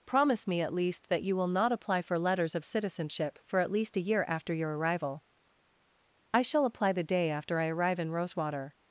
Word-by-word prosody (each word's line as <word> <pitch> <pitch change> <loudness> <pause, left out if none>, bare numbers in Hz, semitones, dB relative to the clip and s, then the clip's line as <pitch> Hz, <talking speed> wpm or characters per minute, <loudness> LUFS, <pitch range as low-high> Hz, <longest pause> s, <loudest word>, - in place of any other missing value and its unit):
Promise 260 -5 +3
me 175 -2 +1
at 160 0 -2
least 180 0 -2
that 175 - +1
you 195 0 0
will 185 -1 +1
not 190 +7 +3
apply 195 -6 0
for 175 0 -1
letters 175 -2 +1
of 165 -3 -3
citizenship 165 -8 -3
for 190 - 0
at 180 0 +1
least 220 +1 0
a - - +2
year 205 +1 +2
after 165 +1 -3
your 160 -2 -2
arrival" 155 -3 -1 1.1
"I 230 - +7
shall 290 +3 +4
apply 205 -5 +1
the 180 -2 -1
day 175 0 +1
after 150 +2 -2
I 160 - +1
arrive 175 +2 +1
in 160 -1 -3
Rosewater." 155 -5 -3
175 Hz, 210 wpm, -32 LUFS, 160-195 Hz, 1.1 s, I